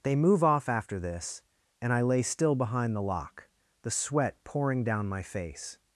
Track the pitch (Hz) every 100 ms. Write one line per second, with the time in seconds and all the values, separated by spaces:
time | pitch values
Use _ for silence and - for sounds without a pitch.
0 | 139 139 165 202 160 147 - 113 - 98
1 | 87 85 - - _ _ _ _ 120 120
2 | 123 127 123 - 160 135 117 123 120 107
3 | 98 90 - - - _ _ _ 117 -
4 | - 147 120 - - 147 139 127 113 107
5 | 101 95 90 101 85 - - - _